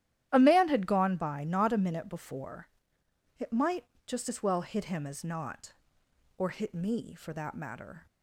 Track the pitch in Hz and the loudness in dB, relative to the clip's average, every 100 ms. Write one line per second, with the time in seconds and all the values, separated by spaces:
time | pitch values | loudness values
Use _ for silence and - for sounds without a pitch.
0 | _ _ _ 269 262 349 359 269 185 196 | _ _ _ 8 10 8 6 2 2 2
1 | 190 185 156 143 151 185 220 226 185 165 | 2 0 -2 -4 -2 2 2 4 2 -2
2 | 202 170 - 135 - - - _ _ _ | -8 -12 -10 -10 -10 -12 -18 _ _ _
3 | _ _ _ _ - 226 311 359 _ _ | _ _ _ _ -4 0 0 0 _ _
4 | - 247 - - 202 180 - 214 180 175 | -8 -6 -6 -2 0 0 -2 -6 -4 -6
5 | 143 139 165 165 131 - - _ _ _ | -6 -8 -8 -6 -8 -12 -18 _ _ _
6 | _ _ _ _ 185 - 214 170 185 226 | _ _ _ _ -4 -2 -6 -4 -2 -2
7 | - 175 - 156 151 - 143 113 - 165 | -6 -14 -10 -8 -8 -8 -10 -12 -14 -16
8 | - _ | -20 _